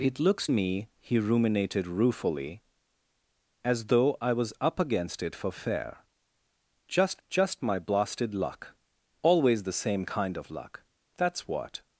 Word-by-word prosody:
It 130 0 0
looks 195 +6 +3
me," 95 +1 0
he 120 -2 0
ruminated 105 -4 +2
ruefully," 90 - -1 1.0
as 120 -2 0
though 125 +5 +4
I 120 +1 +1
was 120 -2 -1
up 160 +6 0
against 110 - -1
it - - -4
for - - -4
fair. - - -5 0.9
Just 190 +1 +2
just 190 0 +1
my 100 -2 0
blasted 100 +5 -1
luck, 95 -2 -5 0.5
always 135 - +5
the 95 - -3
same 100 -1 -1
kind 95 -3 -3
of - - -11
luck, - - -12 0.4
that's 180 0 0
what. - - -6
115 Hz, 140 wpm, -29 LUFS, 100-135 Hz, 1.0 s, always